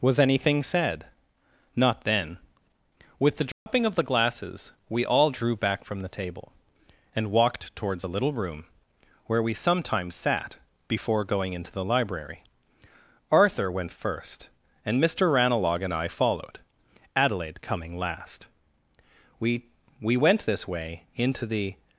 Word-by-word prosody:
"Was 130 +1 +4
anything 145 +1 +4
said?" 175 +2 +1 0.7
"Not 125 -1 +3
then. 95 -6 +1 0.8
With 145 +2 +3
the 155 - +1
dropping 220 - -1
of 220 - +1
the 165 -4 0
glasses, 120 -1 0 0.2
we 120 +2 0
all 150 - +5
drew 120 -3 -1
back 100 -2 -1
from 105 - -7
the 95 -1 -7
table, 95 -3 -9 0.6
and 110 -2 -2
walked 115 +2 +2
towards 95 -4 -4
a 95 - -3
little 100 +11 -1
room 90 - -6 0.6
where 115 0 +1
we 115 0 0
sometimes 110 - +1
sat 90 - 0 0.3
before 110 -2 0
going 95 -1 -1
into 85 0 -8
the 95 - -4
library. 95 -8 -2 0.8
Arthur 95 - +5
went 90 -2 -4
first, - - -7 0.4
and 115 +5 +1
Mister 165 +3 +4
Ranelagh 115 - +3
and 95 -2 -2
I 80 +1 -1
followed, - - -2 0.6
Adelaide 80 -3 +1
coming 85 +1 -6
last. 90 -2 -6 0.9
We 120 +1 -1 0.3
we 115 +3 +1
went 195 - +5
this 110 -3 0
way 85 -2 -7
into 125 0 -1
the 100 -3 -3
110 Hz, 140 wpm, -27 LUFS, 90-125 Hz, 0.9 s, all